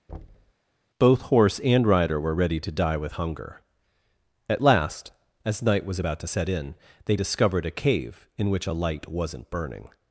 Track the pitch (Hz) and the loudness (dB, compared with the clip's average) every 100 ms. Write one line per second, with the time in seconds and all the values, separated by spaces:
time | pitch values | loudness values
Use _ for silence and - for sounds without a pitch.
0 | _ - - - _ _ _ _ _ _ | _ -16 -16 -20 _ _ _ _ _ _
1 | 123 131 - 123 101 - 135 123 113 92 | 4 4 4 4 4 2 2 4 6 4
2 | 82 78 78 80 87 80 - 78 82 78 | 4 0 -2 0 0 0 -4 -2 -2 -2
3 | 73 - 82 78 - - _ _ _ _ | -6 -6 -6 -6 -12 -16 _ _ _ _
4 | _ _ _ _ - - 139 107 76 - | _ _ _ _ -4 2 4 4 2 -8
5 | - _ _ _ 110 107 113 101 87 92 | -16 _ _ _ -6 -2 0 0 -2 -4
6 | 85 76 90 104 85 90 69 - _ _ | -4 -4 -4 -4 -2 -4 -6 -12 _ _
7 | - 104 98 - 110 90 80 - 143 101 | -2 0 0 0 0 0 -4 -2 0 0
8 | 58 - _ - 101 95 - 82 85 76 | -4 -14 _ -4 -2 0 -2 -2 -2 -4
9 | - 82 80 69 57 87 76 52 53 _ | -6 -6 -6 -8 -8 -8 -6 -10 -16 _
10 | _ | _